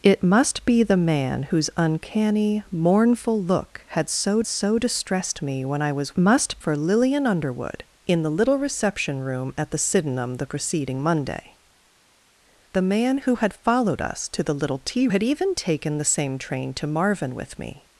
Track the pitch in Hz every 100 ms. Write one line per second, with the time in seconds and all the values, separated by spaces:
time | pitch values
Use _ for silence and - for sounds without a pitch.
0 | 202 190 180 208 294 - - 233 220 190
1 | 170 151 131 127 143 160 156 - 165 160
2 | - 214 214 214 214 214 - 165 170 202
3 | 233 240 - 220 175 185 - - - -
4 | 156 - 202 214 226 - 202 226 240 -
5 | - 185 - - 143 135 131 143 147 143
6 | 139 - 180 262 - - - 147 156 214
7 | 262 285 269 180 147 123 117 - - _
8 | - 170 156 156 240 277 277 - 208 -
9 | - 139 135 127 131 143 151 156 - 196
10 | 151 127 123 127 139 147 - 170 135 131
11 | 151 165 131 52 - _ _ _ _ _
12 | _ _ _ _ _ _ _ 190 185 208
13 | 247 269 262 240 208 - - 240 220 135
14 | 69 - - - 160 143 147 131 - 247
15 | 254 190 226 294 381 359 - 156 156 151
16 | 147 - 139 131 - 131 131 135 151 151
17 | 196 196 131 123 - - 58 - _